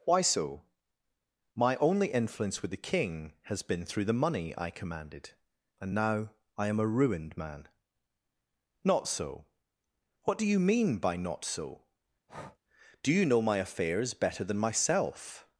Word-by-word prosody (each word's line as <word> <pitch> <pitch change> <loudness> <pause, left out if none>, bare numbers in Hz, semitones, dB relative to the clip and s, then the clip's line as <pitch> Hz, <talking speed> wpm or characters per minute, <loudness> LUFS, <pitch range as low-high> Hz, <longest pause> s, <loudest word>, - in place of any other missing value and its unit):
"Why 180 +2 +5
so?" 125 - +2 0.9
"My 125 +2 +3
only 185 +9 +3
influence 110 -4 -2
with - - -5
the - - -8
king 80 -1 -2
has - - -4
been 85 -1 -4
through 105 +3 -2
the 115 +3 +1
money 140 - 0
I 85 -1 -4
commanded, 80 -5 -11 0.5
and 95 0 -5
now 110 0 0 0.2
I 105 0 -1
am 105 +1 0
a 110 - +2
ruined 110 - +1
man." 75 -2 -10 1.2
"Not - - +3
so." - - -4 0.7
"What 210 -1 -1
do 215 - +1
you 205 -2 +4
mean 205 - +3
by 90 -1 0
'not 90 -1 -6
so?' - - -5 1.2
Do 140 - +4
you 195 +4 +5
know 120 -5 +5
my 110 -2 +2
affairs 95 +4 -1
better - - -1
than 105 -1 -3
myself?" 110 +1 0
110 Hz, 150 wpm, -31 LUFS, 90-140 Hz, 1.2 s, Why